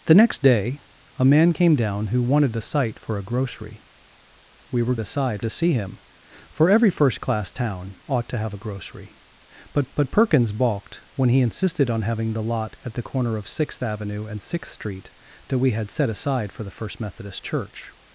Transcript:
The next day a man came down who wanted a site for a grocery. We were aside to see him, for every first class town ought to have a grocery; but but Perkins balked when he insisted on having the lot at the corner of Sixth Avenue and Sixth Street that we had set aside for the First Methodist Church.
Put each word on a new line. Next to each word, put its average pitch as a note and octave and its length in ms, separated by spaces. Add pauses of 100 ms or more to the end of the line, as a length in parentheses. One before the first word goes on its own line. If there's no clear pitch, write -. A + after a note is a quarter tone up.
The D#3+ 100
next A3+ 260
day B2 400 (380)
a C3 60
man D#3 280
came E3+ 240
down G#2 320
who B2 160
wanted C3 320
a A2+ 60
site B2 380
for G#2+ 180
a G2 60
grocery. G#2+ 600 (880)
We A#2+ 100
were A#2+ 180
aside A2+ 440
to A2+ 60
see E3+ 220
him, G2+ 280 (520)
for E3 180
every A3 200
first - 320
class G#2+ 320
town F#2+ 420 (120)
ought B2 220
to B2+ 80
have G#2+ 160
a G2+ 60
grocery; G2 580 (540)
but C#3+ 220
but D3 180
Perkins B2+ 420
balked G#2+ 500 (120)
when B2+ 140
he B2+ 140
insisted B2+ 480
on A2+ 100
having A2+ 320
the A2 100
lot A2 340 (100)
at A#2 80
the A#2+ 80
corner A#2+ 340
of G2+ 100
Sixth - 360
Avenue G#2+ 420
and G#2+ 160
Sixth - 320
Street F#2+ 380 (380)
that C3 100
we B2+ 140
had G#2+ 180
set C#3 180
aside A2+ 440
for G#2+ 120
the G2 60
First - 300
Methodist G2+ 440
Church. - 480 (220)